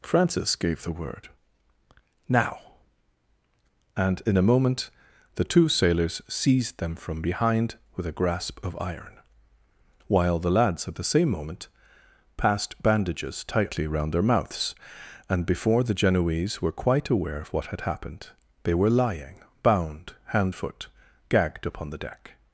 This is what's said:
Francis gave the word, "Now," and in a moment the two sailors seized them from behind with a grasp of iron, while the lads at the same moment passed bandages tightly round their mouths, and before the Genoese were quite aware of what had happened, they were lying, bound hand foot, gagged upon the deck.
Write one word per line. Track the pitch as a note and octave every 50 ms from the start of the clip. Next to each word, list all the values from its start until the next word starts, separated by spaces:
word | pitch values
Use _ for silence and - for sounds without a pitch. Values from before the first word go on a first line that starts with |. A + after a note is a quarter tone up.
Francis | - - - E3+ F3+ E3+ - F2 - - -
gave | - - F2 D#2+ - -
the | F2
word, | D#2+ E2+ E2 B1+ - - - - - _ _ _ _ _ _ _ _ _ _ _ - - _ _ _ _ _
"Now," | - B2+ A#2+ A2 - - - - - - _ _ _ _ _ _ _ _ _ _ _ _ _ _ _ _ _ _ _ _ _ _ _ _
and | - F#2+ F#2+ F#2 - -
in | A2+ G2
a | F#2+ F#2
moment | G#2+ B2 C3 C3 B2+ C3 - - - _ _ _ _ _ _ _ _ _
the | - F#2
two | - - F3 E3+ D#3
sailors | - - F#2+ F2 E2+ E2+ E2+ E2 - - -
seized | - - - - C3+ C3 C3 A#2 - - -
them | F2 E2 E2
from | E2 - - D#2 D#2+
behind | D#2+ E2+ F2+ - A#2 A2+ A2+ A2 A#2 A2+ - - _ _ -
with | - F2
a | - D#2
grasp | - F#2 F2 F2 F2+ - - - - -
of | F2+ E2 -
iron, | F2 F2+ E2+ - - - - - _ _ _ - _ _ _ _ _ _ _ _ _ _ _ _ _
while | - G#2 F#2 F2 F2+ F2 E2
the | E2+ F2
lads | F2+ G#2+ A#2+ G#2+ F2 - -
at | - E2+
the | - -
same | - - D3+ F3+ D3+
moment | G2 D#2 D2 D#2 F2 - - - _ _ _ _ _ _ _ _ _ _ _ _ _
passed | - - G#2+ G#2 G#2 - - - -
bandages | - A2+ G#2+ G#2+ G2 F2 D#2+ - - C2+ - - -
tightly | - - A#2 G2+ - - - D#2
round | D#2 D2+ D2+ D2+ D#2 D#2+
their | E2+ G2
mouths, | A#2 A#2+ F#2 - - - - - - - - - - - - - - - - - _
and | F#2+ F2+ E2+
before | E2+ F2+ - - A#2 A2+ A#2+ B2+
the | A#2+ G2+
Genoese | - - F#2+ F#2 F2+ F2 E2+ D#2+ E2 F2 G#2 - -
were | - E2 - - -
quite | B2 B2+ D3 - -
aware | C#3 F#2+ D#2+ D2+ D2 D2
of | D2+ - -
what | D#2+ D2+
had | - - -
happened, | - - D#2+ - - C#2 D#2 - - - - _ _ _ _ _ _
they | F2 E2+
were | E2+ G2 A2
lying, | A#2 B2 B2+ A#2 F#2 D2 C#2 C2+ - - - _ _ _
bound | - A#2+ G#2+ F#2 E2+ D#2 D2 D2+ - - - _ _
hand | - - G#2+ G2 F#2 F2+
foot, | - - - - _ - - _ _ _ _ _ _ _ _
gagged | - A2 F2 D#2 - - -
upon | E2+ - - D#2+ D2
the | D2+ -
deck. | - C2 - _ _ - - _ _ _